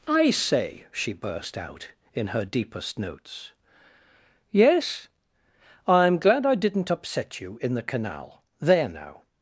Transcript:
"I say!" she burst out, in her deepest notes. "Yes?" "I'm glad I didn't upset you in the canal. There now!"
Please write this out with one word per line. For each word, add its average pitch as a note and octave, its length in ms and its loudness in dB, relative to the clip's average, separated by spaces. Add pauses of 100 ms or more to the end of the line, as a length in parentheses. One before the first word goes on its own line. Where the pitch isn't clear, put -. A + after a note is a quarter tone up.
"I D#4 240 4
say!" - 600 0
she - 220 -6
burst - 440 -8
out, D#2 320 -12 (240)
in A2 140 -4
her G#2+ 180 -2
deepest - 540 -6
notes. - 540 -10 (1000)
"Yes?" C4+ 560 4 (800)
"I'm F3+ 300 6
glad A#3 280 4
I C4+ 100 4
didn't F#3 360 -2
upset - 500 -4
you G2 220 -12
in B2 120 -2
the A#2 80 -2
canal. G2 640 -8 (160)
There D#3 280 4
now!" D2 340 -14 (200)